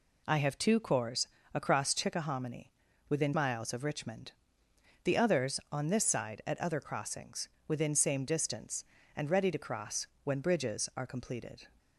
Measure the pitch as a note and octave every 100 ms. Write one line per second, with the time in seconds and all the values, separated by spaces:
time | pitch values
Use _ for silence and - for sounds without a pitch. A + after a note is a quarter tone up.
0 | _ _ - D3+ C#3+ - - A3 A3 C#3
1 | A#2 B2 - _ _ D3 - C#3+ C#3+ -
2 | G3+ F3+ D#3 C3 B2 A#2+ - _ _ _
3 | _ D3 D3 D#3 C#3 A#2 A2+ A#2+ D3 D3
4 | - A#2 B2 _ _ _ _ _ _ _
5 | F3 - A3+ D#3+ C3 - - D3 D3+ G#3
6 | - A#2+ G#2+ G#2 - D3 F3+ D3+ - A#2
7 | G#2+ - A#2 - - _ - D3+ D3+ D3+
8 | E3 C#3 C3 D#3+ - A2 - - - -
9 | - - C#3+ F#3+ F#3+ D3 - A2+ G#2+ -
10 | - _ - C#3 F3 F3 C3 G#2 - -
11 | B2+ B2+ - A#2+ - - - _ _